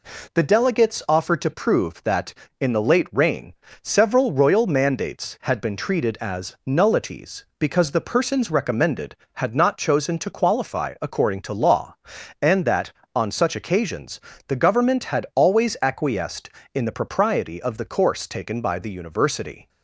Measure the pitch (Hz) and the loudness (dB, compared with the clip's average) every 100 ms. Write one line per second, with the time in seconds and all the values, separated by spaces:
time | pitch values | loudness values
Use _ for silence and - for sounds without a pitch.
0 | - - - - 147 214 254 233 220 - | -18 -18 -2 -2 4 4 4 4 2 2
1 | - 156 - 170 151 - - 156 85 - | 2 2 2 -2 -2 -2 0 2 0 -4
2 | - 92 - - - _ 131 110 110 180 | -2 -2 -2 -16 -20 _ 0 2 2 2
3 | - 104 160 82 58 - - - - - | 2 0 0 0 -10 -20 -20 -18 0 2
4 | 214 254 262 135 139 202 226 135 139 120 | 4 4 2 4 4 4 2 2 2 0
5 | 85 - - - - 120 110 101 - 185 | -4 -6 -14 -8 -2 -2 -2 -4 -4 0
6 | 117 110 110 92 92 - - 139 208 196 | -2 -4 -8 -6 -8 -12 -2 2 2 2
7 | - 73 - - _ _ 147 180 151 160 | -2 -14 -14 -18 _ _ 0 2 0 -2
8 | - 240 - 269 233 151 - 113 165 123 | 0 -2 0 -2 0 -2 0 0 0 0
9 | 71 - _ - 127 120 185 - - 147 | -8 -12 _ -6 -4 2 2 2 0 0
10 | 147 170 196 - 175 233 - 92 71 - | 0 -4 -6 0 0 0 -4 -6 -6 -6
11 | 147 - 117 95 - 104 156 107 - - | -6 0 0 0 -6 0 4 2 0 -18
12 | - - - - 151 190 127 92 98 _ | -20 -18 -18 0 2 2 2 0 -2 _
13 | _ 123 110 - 165 - - 190 202 80 | _ -2 -2 0 0 -2 -2 -2 -2 -6
14 | 65 - - - - 131 165 214 247 262 | -12 -18 -18 -20 -6 2 2 4 0 0
15 | - 135 - - 165 214 233 - 135 - | -2 -4 -2 2 4 4 0 -2 -4 -2
16 | 147 98 82 - - - _ - 113 - | -4 -2 -6 -10 -16 -20 _ -4 -4 -4
17 | 117 - 220 160 - 170 127 113 113 - | -4 0 0 0 -4 -6 -6 -6 -6 0
18 | 185 92 - 110 92 117 117 90 107 90 | 0 0 -8 -10 -6 -4 -2 -4 -6 -8
19 | 82 90 143 - 82 - _ _ | -6 -2 0 -2 -10 -12 _ _